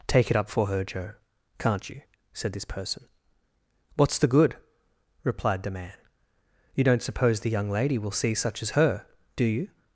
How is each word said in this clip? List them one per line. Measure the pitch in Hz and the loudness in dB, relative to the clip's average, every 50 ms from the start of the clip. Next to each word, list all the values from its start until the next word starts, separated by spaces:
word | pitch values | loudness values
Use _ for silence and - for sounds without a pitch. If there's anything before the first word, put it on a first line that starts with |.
| - | -2
"Take | - - 131 117 - | 4 4 4 4 4
it | 117 | 2
up | 107 104 - | 0 0 0
for | - 120 104 | 0 0 0
her, | 98 98 95 95 | 0 0 -4 -4
Joe; | - - 92 92 92 - _ _ _ _ _ _ _ _ - | -4 -6 -8 -8 -10 -12 _ _ _ _ _ _ _ _ -2
can't | - 120 104 98 - - | 0 0 0 0 -4 -10
you?" | - 139 - _ _ _ _ _ _ | -14 -16 -20 _ _ _ _ _ _
said | - - 104 98 | -6 -6 -6 -6
this | 101 - | -6 -8
person. | - - 98 98 - - - - _ _ _ _ _ _ _ _ _ _ _ _ _ _ _ _ _ - | -8 -8 -8 -6 -8 -8 -10 -10 _ _ _ _ _ _ _ _ _ _ _ _ _ _ _ _ _ 2
"What's | - 143 - - | 2 2 2 4
the | - - | 2 2
good?" | 123 123 143 160 131 - - _ _ _ _ _ _ _ _ _ _ _ _ _ | 4 6 6 4 4 2 -6 _ _ _ _ _ _ _ _ _ _ _ _ _
replied | 139 113 - - 113 98 92 95 | -4 -4 0 0 0 0 0 -4
the | 104 | -6
man. | 95 92 90 85 - _ _ _ _ _ _ _ _ _ _ _ _ _ _ _ _ | -8 -8 -10 -12 -14 _ _ _ _ _ _ _ _ _ _ _ _ _ _ _ _
"You | - 127 | 0 2
don't | 131 123 113 - | 4 2 2 0
suppose | - - - 131 117 113 104 | -6 -2 2 2 2 2 2
the | - 110 | -2 -2
young | 110 101 104 104 | -2 -2 -2 -2
lady | 101 104 123 147 143 | -2 -2 0 0 -2
will | 110 104 104 | -2 -4 -4
see | - - - 117 110 | -4 0 0 0 0
such | - - 113 - - 113 | 0 -2 -4 -6 -4 -8
as | - | -2
her; | - 147 160 139 92 92 - _ - _ _ _ _ | 2 2 4 4 2 -2 -8 _ -20 _ _ _ _
do | - 123 | 0 0
you?" | 113 107 117 180 - _ _ _ _ _ | 0 2 -2 -4 -6 _ _ _ _ _